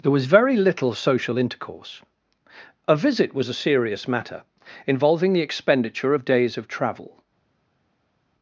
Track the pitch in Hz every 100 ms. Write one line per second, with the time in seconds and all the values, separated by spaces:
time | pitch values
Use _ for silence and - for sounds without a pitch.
0 | 139 139 127 196 262 240 190 - 127 107
1 | - 127 - 120 120 - - 85 - -
2 | _ _ _ _ _ - - _ - 151
3 | 254 233 147 135 123 120 165 135 117 98
4 | - 120 - - _ _ - - - 131
5 | 147 165 185 180 151 - - 135 113 -
6 | 131 143 127 127 123 110 110 - 123 -
7 | - _ _ _ _ _ _ _ _ _
8 | _ _ _ _